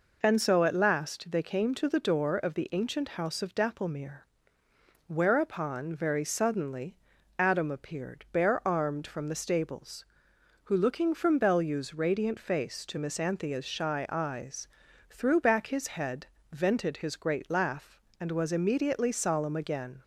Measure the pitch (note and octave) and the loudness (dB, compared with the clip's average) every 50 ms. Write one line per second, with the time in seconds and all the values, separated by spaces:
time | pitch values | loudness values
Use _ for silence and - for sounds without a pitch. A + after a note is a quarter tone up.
0 | _ _ _ _ - G#3+ A3 A3 - - F#3+ F3 E3+ E3 E3+ F3+ G3+ G#3 F3+ D3 | _ _ _ _ 4 4 4 4 4 6 6 6 6 4 4 4 4 4 4 2
1 | D3+ - - - - F3 E3+ E3+ D#3+ - - F#3+ G#3+ A#3+ C4 - - C#4+ D#4+ D#4 | -2 -6 -10 -12 -8 -2 -2 -2 -2 0 -2 0 0 0 0 0 0 0 0 0
2 | - G#3+ E3+ D3 D3 D3 E3+ - - F3+ D#3 - - - - F3+ A3+ - - - | 2 2 2 2 2 0 0 0 -2 -2 -2 -2 -4 -2 -2 -2 -2 -2 -2 -4
3 | - - - - E3+ D#3+ - - G3+ F#3 _ - G#3+ A3+ A3 - F#3+ E3+ D3 C#3+ | -4 -4 -4 -6 -4 -4 -4 -4 -6 -4 _ 0 0 0 -2 -4 -4 -4 -4 -6
4 | C#3 C#3 C#3+ C#3 _ _ _ _ _ _ _ _ _ _ _ _ _ _ _ _ | -8 -10 -14 -16 _ _ _ _ _ _ _ _ _ _ _ _ _ _ _ _
5 | _ - E3 D#3 F3 F#3+ A3+ C#4+ D#4 - - F#3 D#3+ D3 C3+ B2 C#3 E3 E3 C#3 | _ -6 -2 2 4 4 4 4 2 0 -4 -4 -4 -4 -4 -4 -6 -6 -4 -2
6 | E3 D#3 D3 D3 D3+ - - - A3 A3+ A3+ G#3 D3 C#3 C3 B2+ B2+ F3 - _ | 0 0 0 0 0 -2 0 0 0 2 2 0 -2 -2 -4 -6 -8 -8 -10 _
7 | _ _ _ _ _ _ _ - F#3 F#3 F#3 F3 D#3+ D3+ C#3+ C3+ - - E3 C#3 | _ _ _ _ _ _ _ 2 4 4 4 4 2 0 -2 -6 -8 -10 -8 -8
8 | B2+ B2 B2 - - _ - E3+ E3+ G3 A#3+ - - G3 F3 E3 D3+ D3 D3 D3 | -8 -10 -12 -16 -20 _ 0 2 4 4 2 2 0 0 2 2 2 0 -2 -4
9 | D3 - - E3 D3 D3+ D#3+ - - - F3+ E3 D#3+ - C3+ C3 - - - - | -8 -8 -8 -6 -4 -4 -4 -6 -2 0 0 0 0 -2 -6 -12 -12 -14 -16 -16
10 | - _ _ _ _ _ _ _ _ _ _ _ _ - G3 F#3 F#3 B3+ - - | -18 _ _ _ _ _ _ _ _ _ _ _ _ 0 2 4 4 2 2 2
11 | E4+ E4 D#4+ - - F4 D#4 C4+ A3+ G3+ F3+ F3 E3+ D#3 D3 C#3+ C3+ - D#3 D#3 | 0 0 0 2 4 4 4 6 6 4 4 4 2 2 -2 -2 -4 -6 -4 -2
12 | D#3+ E3+ F#3+ G#3+ G#3+ A3 A3+ - - - F3+ D#3 A#2+ - - - - - - D#3+ | 0 0 2 2 0 -2 -4 -6 -2 -2 0 0 0 -4 -8 -12 -12 -8 -6 -4
13 | D3+ D#3+ - - E3 F3 G3 F#3 - D3 C#3 B2+ C3 - - - E3+ D#3 D3+ C#3+ | -4 -4 -4 -2 -2 -2 -2 -2 -4 -4 -4 -6 -6 -6 -6 -4 -2 -2 -2 -4
14 | C3+ - - E3 D#3+ D3 C3+ A#2+ - C3+ - - - - - _ _ - - - | -4 -4 -4 -4 -4 -4 -4 -8 -10 -10 -12 -14 -14 -16 -20 _ _ -20 -20 -20
15 | - _ - - - B3+ D4+ E4+ - A#3 A3+ A3 - - C4+ C#4 - - - E3+ | -20 _ -10 -2 2 2 2 4 6 4 4 4 0 -4 -4 -4 -4 -6 -6 -4
16 | D3 C3 B2+ C#3+ - - _ _ _ _ - C#3+ F3+ F#3 A#3 A#3 - E3 C#3+ - | -4 -4 -4 -8 -12 -18 _ _ _ _ -4 0 2 2 2 2 0 -2 -4 -2
17 | - D#3 - - - E3 D3+ C3+ - - E3 F#3 F#3 D3 B2+ C#3+ - - - _ | -6 -6 -6 -2 -2 -2 -2 -2 -2 -2 0 0 0 0 -2 -6 -12 -20 -20 _
18 | _ _ _ _ F3 E3+ E3 E3 E3 D#3 E3+ E3+ F3 G3 A#3+ C#4 C#4+ C#4+ C4+ - | _ _ _ _ -6 -2 0 0 0 0 0 2 2 2 2 2 0 0 0 0
19 | A#3+ B3 A#3 - - F#3+ D#3+ D3+ D3+ D3+ D3+ D#3+ D3+ - D3+ C3+ B2+ B2+ B2+ C3 | 0 0 0 0 0 0 2 2 0 0 -2 -4 -2 -4 -4 -4 -6 -10 -12 -16
20 | - | -18